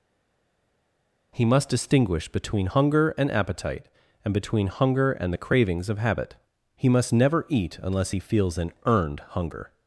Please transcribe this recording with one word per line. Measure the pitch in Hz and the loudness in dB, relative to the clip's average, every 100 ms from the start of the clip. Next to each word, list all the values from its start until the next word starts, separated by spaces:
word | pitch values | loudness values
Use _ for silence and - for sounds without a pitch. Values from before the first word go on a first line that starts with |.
| _ _ _ _ _ _ _ _ _ _ _ _ _ | _ _ _ _ _ _ _ _ _ _ _ _ _
He | - | 0
must | 113 135 - | 4 2 2
distinguish | 127 - 143 110 80 - | -4 2 2 4 -2 -4
between | 101 - 107 | -8 -4 -2
hunger | 92 139 147 151 156 - | 0 0 2 2 0 -2
and | 139 | -2
appetite, | 110 98 90 76 65 - _ _ _ | -2 -4 -4 -6 -8 -12 _ _ _
and | 110 | -2
between | 101 - 110 95 | -2 0 0 0
hunger | - 131 131 135 | 0 0 2 0
and | - 90 | -2 -4
the | 87 | -4
cravings | - 131 101 85 95 | 0 2 2 0 -4
of | 101 | -4
habit; | 113 87 58 - _ _ _ _ | -2 -2 -6 -12 _ _ _ _
he | 131 | 2
must | 123 120 | 2 2
NEVER | 117 135 160 - | 4 4 2 0
eat | 139 85 - | -2 -2 -6
unless | 95 95 95 | -4 -2 -2
he | 98 | -4
feels | - 110 95 85 | 0 0 0 -2
an | 85 _ - | -6 _ 0
EARNED | 113 80 73 | 2 0 -6
HUNGER. | - 92 82 50 - _ | -8 -6 -6 -8 -16 _